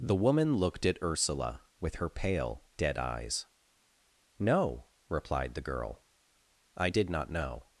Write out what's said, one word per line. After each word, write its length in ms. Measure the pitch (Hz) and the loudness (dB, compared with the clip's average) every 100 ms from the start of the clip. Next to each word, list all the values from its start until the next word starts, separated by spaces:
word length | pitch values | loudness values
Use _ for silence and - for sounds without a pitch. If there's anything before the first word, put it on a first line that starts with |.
The 120 | 120 | 2
woman 420 | 95 113 151 156 120 | 4 4 4 4 4
looked 300 | 90 - 95 | 2 2 0
at 100 | 90 | 0
Ursula 580 | 85 80 - 71 60 - _ _ | -2 0 0 0 -4 -6 _ _
with 180 | 80 - | -6 -2
her 120 | 85 | -6
pale, 540 | - 98 90 60 55 _ - | -2 0 0 -2 -6 _ -2
dead 200 | 78 62 | 0 0
eyes. 500 | 64 58 58 - - _ _ _ _ _ _ _ _ _ | -4 -6 -6 -6 -8 _ _ _ _ _ _ _ _ _
"No," 460 | 101 170 131 60 - _ _ | 2 4 2 -4 -12 _ _
replied 460 | 78 - 67 64 | -4 0 -2 -2
the 120 | 64 67 | -4 -4
girl, 360 | 64 57 - _ _ _ _ _ _ _ - | -4 -4 -8 _ _ _ _ _ _ _ -2
"I 120 | 90 | 2
did 220 | 107 90 | 2 2
not 220 | 82 71 | 0 -2
know." 380 | 82 69 60 - _ | -4 -4 -8 -14 _